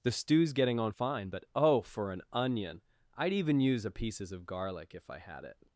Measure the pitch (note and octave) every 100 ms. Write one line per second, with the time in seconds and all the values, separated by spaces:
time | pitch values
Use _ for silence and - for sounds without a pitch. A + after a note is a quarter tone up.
0 | B2 - - D#3 E3 C3+ B2+ A#2 A2 -
1 | B2+ C3+ F#2+ F#2+ - C#3 D#3 C3 - -
2 | G2 F2+ - A#2+ B2+ A#2+ F#2 E2 _ _
3 | _ - E3 G3+ D#3 C#3+ C3 B2 G#2 -
4 | A2+ - F#2 F#2 F2 F#2 F#2+ F2+ D#2+ -
5 | - - - D2 C2+ - _